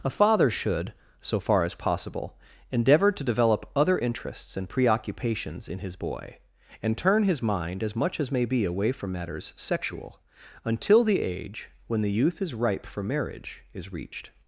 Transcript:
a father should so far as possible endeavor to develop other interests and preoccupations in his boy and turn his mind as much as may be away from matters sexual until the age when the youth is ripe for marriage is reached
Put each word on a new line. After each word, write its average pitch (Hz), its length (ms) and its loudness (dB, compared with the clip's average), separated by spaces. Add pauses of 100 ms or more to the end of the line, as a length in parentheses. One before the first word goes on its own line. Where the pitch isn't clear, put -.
a 143 60 0
father 208 400 4
should 95 440 -2 (280)
so - 180 -2
far 95 240 4
as 87 120 -2
possible - 640 -4 (340)
endeavor 139 400 4
to 196 120 -8
develop 113 520 2
other 156 240 2
interests - 580 -6
and - 100 -4
preoccupations 110 1000 -2
in 90 120 -8
his 95 160 -8
boy 62 440 -8 (440)
and 113 160 0
turn 208 260 4
his 185 180 2
mind 95 420 0
as 104 120 -4
much 147 240 -2
as 131 120 -2
may 127 140 2
be 120 180 0
away 98 280 0
from 98 200 -6
matters 85 460 -6
sexual - 640 -6 (420)
until 202 400 4
the 208 160 2
age 95 500 -4 (180)
when 110 140 0
the 104 100 2
youth 127 300 2
is 170 120 -2
ripe 110 320 0
for - 180 -6
marriage 113 600 -6 (100)
is 95 180 -10
reached - 400 -10 (160)